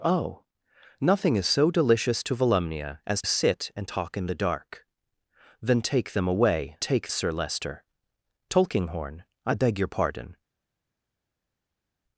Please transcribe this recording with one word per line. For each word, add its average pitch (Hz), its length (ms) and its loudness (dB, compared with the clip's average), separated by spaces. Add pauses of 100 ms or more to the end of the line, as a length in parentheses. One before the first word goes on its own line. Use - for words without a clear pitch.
Oh! 160 420 -2 (560)
Nothing 170 360 2
is 98 120 0
so 151 240 4
delicious 120 520 4
to - 120 -2
Volumnia 82 720 0
as 104 180 -2
sit - 500 0
and 101 140 -6
talk 87 300 -6
in 92 100 -4
the 90 80 -2
dark. 85 520 -4 (760)
"Then 117 220 2
take - 300 -2
them 92 140 0
away," 90 540 0
take - 320 -2
Sir 87 200 -2
Leicester. 76 520 -8 (680)
"Tulkinghorn, 85 760 -2 (220)
I 123 80 0
beg 110 240 0
your 95 100 0
pardon. 87 480 -4 (1800)